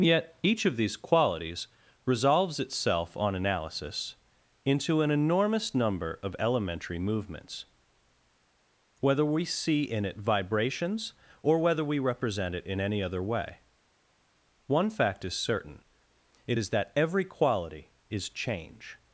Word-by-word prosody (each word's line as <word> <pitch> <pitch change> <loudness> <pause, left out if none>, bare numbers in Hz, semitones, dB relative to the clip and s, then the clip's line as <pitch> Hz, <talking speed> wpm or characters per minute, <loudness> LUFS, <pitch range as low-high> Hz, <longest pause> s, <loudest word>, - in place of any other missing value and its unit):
Yet 165 -2 +5
each 220 +5 +3
of 185 -11 +3
these 110 -3 0
qualities 85 - +2 0.4
resolves 140 +7 +4
itself, 85 0 0
on 105 -2 0
analysis, 90 -4 -3 0.5
into 140 +3 +3
an 150 -1 +3
enormous 195 +8 +2
number 95 -9 0
of 100 -2 -5
elementary 100 -7 -1
movements. 100 -3 -5 1.3
Whether 140 +2 +4
we 155 +3 +1
see 155 -2 +1
in 110 -6 -2
it 95 - -5
vibrations 115 - 0 0.3
or 155 +3 +5
whether 165 -1 +3
we 145 0 0
represent 115 -8 -1
it 90 - -7
in 95 0 -4
any 100 +1 0
other 90 -1 -3
way, 110 - -3 1.1
one 165 +10 +3
fact 100 - 0
is 90 - -5
certain, - - -2 0.6
it 120 -2 0
is 110 -5 -1
that 105 -3 -1
every 175 +6 +3
quality 85 - -1 0.2
is - - -4
change. - - -7
120 Hz, 130 wpm, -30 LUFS, 95-160 Hz, 1.3 s, Yet